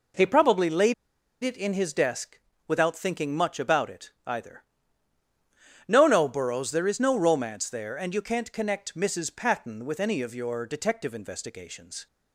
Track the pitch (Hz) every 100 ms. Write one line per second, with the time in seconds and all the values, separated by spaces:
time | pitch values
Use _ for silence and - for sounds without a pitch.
0 | _ - 185 285 302 185 175 160 214 240
1 | _ _ _ _ 254 247 202 190 180 147
2 | 135 117 - _ _ _ - 160 165 -
3 | 190 170 147 151 170 - 131 156 117 92
4 | - _ - 120 - - _ _ _ _
5 | _ _ _ _ _ _ - - - 233
6 | 311 202 143 139 123 123 131 156 185 202
7 | 262 254 170 151 117 104 - 117 107 135
8 | 185 202 202 233 226 - 214 196 - 160
9 | 190 175 156 - 240 208 120 110 123 151
10 | 208 175 120 123 120 120 117 147 208 226
11 | 135 110 98 92 120 92 87 - 87 -
12 | - _ _